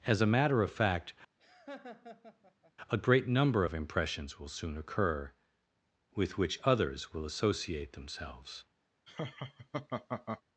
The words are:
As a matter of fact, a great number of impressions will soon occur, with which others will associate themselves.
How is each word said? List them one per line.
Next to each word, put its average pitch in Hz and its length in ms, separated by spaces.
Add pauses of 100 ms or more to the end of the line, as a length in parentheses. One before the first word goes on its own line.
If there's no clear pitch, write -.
As 107 120
a 107 120
matter 127 320
of 87 80
fact, 92 420 (1800)
a 120 60
great 127 320
number 123 360
of 82 120
impressions 78 640
will 71 100
soon 78 260
occur, 78 580 (800)
with 98 240
which 90 260
others 85 480
will 78 140
associate 78 680
themselves. 67 720 (1900)